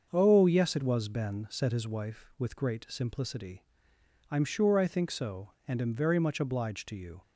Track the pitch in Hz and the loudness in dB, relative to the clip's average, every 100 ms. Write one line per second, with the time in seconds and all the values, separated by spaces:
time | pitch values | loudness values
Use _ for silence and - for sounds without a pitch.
0 | _ 175 202 208 185 175 175 151 131 120 | _ 4 8 8 8 6 2 0 0 0
1 | 107 113 104 101 110 - 131 120 110 107 | 0 -4 -4 -4 -8 -2 0 0 -4 -6
2 | 107 110 - _ 123 - 131 113 - - | -6 -10 -20 _ -6 -2 -4 -4 -10 -6
3 | 123 - 127 120 95 95 _ _ _ _ | -6 -4 -6 -8 -12 -16 _ _ _ _
4 | _ _ _ 147 147 - 208 196 185 185 | _ _ _ -2 -2 2 4 4 2 0
5 | 175 - 120 95 98 _ - 123 120 113 | -4 -4 -8 -8 -14 _ -6 -2 -2 0
6 | 156 175 165 - 139 127 110 101 - 101 | 0 2 0 -2 -4 -2 -4 -6 -12 -12
7 | 90 85 _ | -12 -16 _